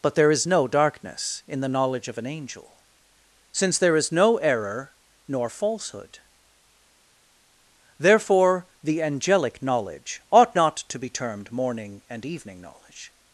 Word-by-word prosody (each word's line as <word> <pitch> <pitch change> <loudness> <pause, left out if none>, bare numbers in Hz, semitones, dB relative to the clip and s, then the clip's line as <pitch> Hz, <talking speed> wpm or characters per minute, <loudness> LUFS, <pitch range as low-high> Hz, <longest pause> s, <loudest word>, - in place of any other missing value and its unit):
But 145 - -1
there 150 -1 +6
is 155 +2 +2
no 175 -6 +3
darkness 145 +2 -2
in 140 - -7
the 135 - -4
knowledge 130 -2 -2
of - - -11
an 115 - -8
angel; 140 -3 -12 0.7
since 190 -4 +1
there 175 -4 +4
is 155 - 0
no 210 +7 +4
error 125 -1 -2 0.3
nor 125 -4 -4
falsehood. 210 - -7 1.8
Therefore 185 -4 +4 0.2
the 155 +2 -2
angelic 155 +6 0
knowledge 125 -6 -5
ought 235 -1 +7
not 160 -3 +3
to 135 - -8
be 130 0 -10
termed 110 -4 -8
morning 115 -5 -6
and 120 0 -13
evening 115 - -12
knowledge. 85 - -19
145 Hz, 140 wpm, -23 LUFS, 125-175 Hz, 1.8 s, ought